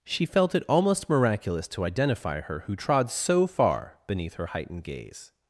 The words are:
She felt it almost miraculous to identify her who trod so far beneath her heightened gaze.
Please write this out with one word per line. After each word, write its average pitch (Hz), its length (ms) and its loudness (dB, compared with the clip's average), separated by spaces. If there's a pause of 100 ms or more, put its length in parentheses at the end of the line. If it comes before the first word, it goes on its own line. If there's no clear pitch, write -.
She - 220 -4
felt 185 300 2
it 180 120 2
almost 190 420 2
miraculous 107 600 2
to 92 160 -4
identify 90 580 0
her 76 200 -6
who 101 160 -4
trod 131 340 2
so 180 380 2
far 78 500 0 (100)
beneath 87 280 -4
her - 120 -4
heightened 82 380 -8
gaze. 58 480 -12 (180)